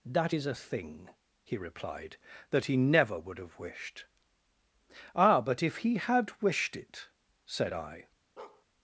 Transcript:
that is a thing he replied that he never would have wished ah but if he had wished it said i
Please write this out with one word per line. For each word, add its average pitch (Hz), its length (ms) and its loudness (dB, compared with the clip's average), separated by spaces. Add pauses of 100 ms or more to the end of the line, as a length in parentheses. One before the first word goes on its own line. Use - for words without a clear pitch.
that 160 280 0
is 147 160 0
a 135 80 0
thing 87 560 -8 (340)
he 117 140 -4
replied 80 600 -10 (320)
that 135 160 2
he 139 100 2
never 131 420 4
would 87 200 -10
have 90 200 -14
wished - 480 -12 (1040)
ah 180 280 8
but 120 200 0
if 165 180 0
he 233 180 0
had 240 440 0
wished - 360 0
it - 320 -14 (360)
said - 300 -2
i 80 380 -8 (760)